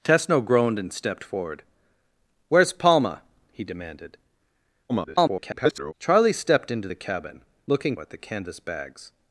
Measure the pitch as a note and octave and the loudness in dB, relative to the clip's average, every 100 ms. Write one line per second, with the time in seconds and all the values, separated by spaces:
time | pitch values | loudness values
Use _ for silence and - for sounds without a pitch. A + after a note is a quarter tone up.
0 | - D#3+ - D#3 A2 B2 A#2+ G#2 F#2 - | 4 2 4 0 4 4 4 0 -6 -6
1 | G#2+ F#2 - G2 E2+ D2+ _ _ _ _ | -6 -6 -8 -8 -8 -10 _ _ _ _
2 | _ _ _ _ _ E3+ F3+ - F3 D#3+ | _ _ _ _ _ 4 4 4 4 4
3 | A2 D2+ _ _ _ - F#2+ F2 E2+ D2+ | 2 -6 _ _ _ -14 -12 -10 -12 -16
4 | E2 _ _ _ _ _ _ _ - A2+ | -20 _ _ _ _ _ _ _ -4 -4
5 | - - E3+ F#2+ - - C3+ - - - | 0 0 0 0 -6 -2 -2 -2 -12 -6
6 | - G3 A3+ - - C#3+ - A#2 F#2+ F2 | 2 4 4 -2 0 0 0 -6 -6 -10
7 | - F2+ D2+ C2+ _ _ - C#3 D#3 G2+ | -6 -8 -8 -18 _ _ -2 -2 -2 -6
8 | D#2 - - G#2+ F2+ E2 - D#2+ C#2 C2 | -10 -16 -10 -8 -8 -10 -10 -8 -10 -16
9 | - _ _ | -20 _ _